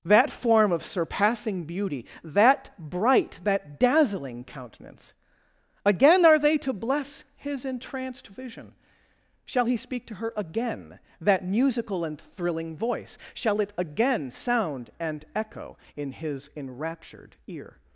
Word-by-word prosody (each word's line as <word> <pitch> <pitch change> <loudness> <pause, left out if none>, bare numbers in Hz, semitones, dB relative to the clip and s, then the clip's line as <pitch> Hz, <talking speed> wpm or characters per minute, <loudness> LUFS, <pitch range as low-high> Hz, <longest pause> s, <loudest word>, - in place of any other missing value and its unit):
That 210 - +6
form 220 -4 +4
of 170 - 0
surpassing 200 +1 -1
beauty: 170 - -5 0.2
that 235 - +4
bright, 180 - +1
that 195 -8 -1
dazzling 200 - +2
countenance; 125 -4 -15 0.7
again 285 - +7
are 310 -1 +9
they 300 +1 +4
to 270 -2 -3
bless 275 +7 -3
his 280 -2 -6
entranced 260 0 -7
vision? 235 +4 -13 0.7
Shall 250 -2 +1
he 245 +1 +1
speak 250 +1 -8
to 220 - -10
her 225 +3 -5
again? 160 - -5 0.2
That 190 +1 +3
musical 225 -3 0
and 155 -3 -5
thrilling 165 -2 -5
voice, 230 +9 -4 0.2
shall 215 -2 +1
it 205 0 -4
again 180 - 0
sound 155 - -1
and 155 -2 -5
echo 215 0 -6 0.2
in 145 -2 -6
his 140 -2 -7
enraptured 150 +4 -9
ear? - - -13
205 Hz, 130 wpm, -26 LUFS, 160-250 Hz, 0.7 s, are